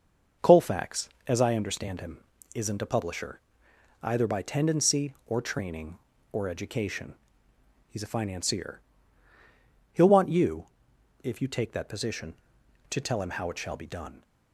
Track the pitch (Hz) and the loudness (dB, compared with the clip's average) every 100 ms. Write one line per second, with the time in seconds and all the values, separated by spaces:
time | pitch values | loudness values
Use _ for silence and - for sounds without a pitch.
0 | _ _ _ _ - 175 - 92 - - | _ _ _ _ 8 8 8 -4 -4 -8
1 | - _ - 120 120 113 101 - 98 90 | -10 _ -2 2 4 2 -2 -6 -6 -6
2 | 85 80 _ _ - 123 107 101 110 120 | -10 -12 _ _ -12 -6 -4 -4 0 0
3 | 85 - 71 - _ _ - - _ _ | 0 -8 -10 -14 _ _ -20 -20 _ _
4 | - 120 113 104 - 139 156 156 - 143 | -2 0 2 0 -2 0 0 2 2 0
5 | 143 - - 113 - - 92 80 80 87 | -2 -10 -4 -4 -2 -6 -6 -8 -10 -16
6 | _ _ _ 113 98 85 101 120 98 - | _ _ _ -6 -4 -6 -6 -2 -2 -4
7 | - - _ _ _ _ _ _ _ - | -10 -16 _ _ _ _ _ _ _ -12
8 | 107 117 104 92 - 101 - - _ _ | -6 -4 -4 -4 -4 -4 -6 -14 _ _
9 | _ _ _ - - _ _ _ _ - | _ _ _ -20 -20 _ _ _ _ 6
10 | 180 202 180 170 123 80 - _ _ _ | 8 8 6 2 2 0 -12 _ _ _
11 | _ _ 131 110 131 - 113 92 - 104 | _ _ -10 -4 -4 -2 -4 -4 -8 -6
12 | 117 - 82 - _ _ _ _ _ - | -6 -6 -10 -16 _ _ _ _ _ -6
13 | - 117 90 - 87 - - 80 80 90 | -2 -2 -2 -4 -6 -6 -8 -8 -10 -10
14 | 78 - _ _ _ | -10 -14 _ _ _